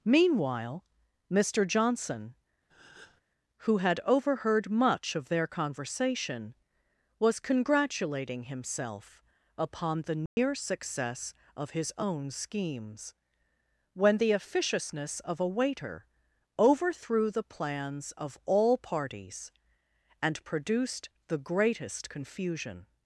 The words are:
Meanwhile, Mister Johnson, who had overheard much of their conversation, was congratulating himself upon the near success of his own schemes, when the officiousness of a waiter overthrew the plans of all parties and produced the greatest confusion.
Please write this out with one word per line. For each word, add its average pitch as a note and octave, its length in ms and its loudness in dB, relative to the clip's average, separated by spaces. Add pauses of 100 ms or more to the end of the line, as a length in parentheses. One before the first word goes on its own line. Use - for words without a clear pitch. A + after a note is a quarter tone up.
Meanwhile, E3+ 800 4 (460)
Mister G3+ 340 4
Johnson, F3+ 720 0 (1200)
who A3 200 2
had F3 260 2
overheard A3+ 680 2
much A3+ 440 2
of C#3+ 140 -6
their E3 180 0
conversation, C#3+ 1080 -4 (640)
was A3+ 200 2
congratulating E3 1040 0
himself B2 800 -8 (340)
upon D#3+ 460 -2
the D#3+ 120 -2
near A#3+ 400 0
success - 800 -6 (240)
of C#3+ 140 -6
his D#3+ 260 -4
own D3+ 340 -4
schemes, B2+ 840 -6 (800)
when G#3 260 4
the A3+ 120 4
officiousness - 920 -2
of F3 200 -4
a F3+ 60 2
waiter F#3 580 -2 (520)
overthrew A#3 760 4
the A3 120 -2
plans C#3+ 760 -6
of D3 280 -8
all A3 320 4
parties A#2+ 760 -6 (720)
and D#3 220 0
produced A3 640 -2 (200)
the D#3+ 100 -2
greatest F3 720 0
confusion. C#3+ 800 -6 (180)